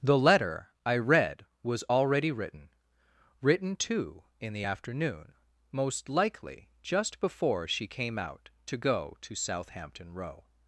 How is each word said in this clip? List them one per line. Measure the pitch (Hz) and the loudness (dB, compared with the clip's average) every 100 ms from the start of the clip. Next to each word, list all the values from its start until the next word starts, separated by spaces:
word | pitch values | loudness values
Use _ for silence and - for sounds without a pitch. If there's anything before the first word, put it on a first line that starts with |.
The | 135 139 | 4 6
letter | 139 196 92 78 - _ | 8 6 4 -4 -12 _
I | 123 120 | 0 0
read | 117 160 87 71 - _ | 6 4 4 -2 -18 _
was | 117 120 - | -4 -4 2
already | 123 139 139 156 | 4 4 2 0
written, | 117 92 76 73 _ _ _ _ _ _ _ | -4 -6 -10 -20 _ _ _ _ _ _ _
written | 131 185 190 196 | 2 2 0 -4
too | - 226 85 82 _ _ | -2 -2 -2 -8 _ _
in | 110 | -8
the | 104 | -4
afternoon, | 101 98 - 131 156 78 78 _ _ _ _ | -4 -4 -6 -2 -2 -4 -14 _ _ _ _
most | 135 135 - - | -2 -2 -4 -2
likely | 147 208 - 69 67 - _ | 0 0 -2 -14 -14 -20 _
just | - 185 220 - | -2 -2 -2 -2
before | 190 - 156 95 82 | -4 0 0 0 -2
she | - 110 | -4 -4
came | - 120 110 | -6 -6 -4
out | 85 71 - _ - | -6 -10 -20 _ -10
to | 127 | -2
go | 139 110 73 - | 0 0 -2 -12
to | - 101 | -12 -6
Southampton | - 90 85 92 85 - 87 | -4 -4 -6 -12 -14 -14 -12
Row. | 90 85 71 _ _ | -10 -10 -12 _ _